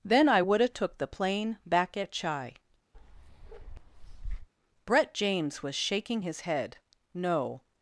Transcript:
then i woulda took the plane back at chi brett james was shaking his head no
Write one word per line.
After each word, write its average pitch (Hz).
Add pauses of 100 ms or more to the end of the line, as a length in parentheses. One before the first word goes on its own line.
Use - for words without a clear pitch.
then 254
i 220
woulda 208
took -
the 139
plane 202
back 175
at 196
chi 143 (2250)
brett 269
james 185
was 139
shaking 214
his 175
head 143 (360)
no 156 (200)